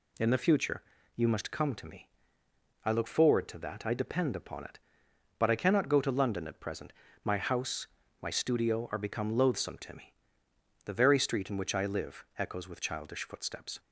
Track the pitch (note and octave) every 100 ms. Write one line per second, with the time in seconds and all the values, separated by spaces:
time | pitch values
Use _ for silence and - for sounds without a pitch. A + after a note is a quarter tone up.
0 | _ - A#2 B2+ - D3+ - - _ _
1 | _ - A#2 A2 - - D3+ A#2 - -
2 | - _ _ _ _ _ _ _ A2 A2+
3 | A2+ - D#3+ A2 F2+ E2+ D#2+ G2 A2+ B2
4 | B2 E3+ D#3+ F#2 - C#2+ - - _ _
5 | _ _ _ _ A2+ A2+ F#3 G3+ C3 C#3+
6 | C3+ B2+ C3 F#2 D#2 - - D#2+ E2 -
7 | - _ G#2+ G2+ - B2+ C3 - - _
8 | _ _ F2+ - - A#2+ A#2 A2+ A#2+ G#2
9 | G2+ A2+ G#2+ A2+ C3 A#2 - D2 - -
10 | - _ _ _ _ _ _ _ - G2
11 | C3 C#3+ - A2 F#2+ G2 F#2+ G2 G2 G2
12 | C#2+ - - - G2 F#2 F2+ E2+ - D#2+
13 | D#2 E2+ - - - - - - _